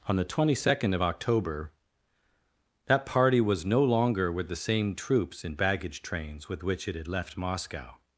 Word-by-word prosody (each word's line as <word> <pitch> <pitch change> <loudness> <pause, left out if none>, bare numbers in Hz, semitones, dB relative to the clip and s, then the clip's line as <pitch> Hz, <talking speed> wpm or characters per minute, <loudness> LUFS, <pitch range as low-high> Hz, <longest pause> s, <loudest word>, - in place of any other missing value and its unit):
On 100 - +1
the 95 - +2
twenty 150 - +2
second 130 -5 +2
of 90 0 0
October 85 -3 -1 1.2
that 135 +1 +4
party 130 -1 +4
was 100 -5 +1
no 120 +7 +4
longer 115 -7 +3
with 90 +2 -4
the 90 - -5
same 105 +2 -1
troops - - -1
in 80 - -6
baggage 95 +2 -1
trains 75 -3 -8
with - - -7
which 95 0 -3
it - - -4
had 80 -1 -9
left 90 0 -5
Moscow. 90 0 -6
95 Hz, 175 wpm, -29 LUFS, 85-120 Hz, 1.2 s, that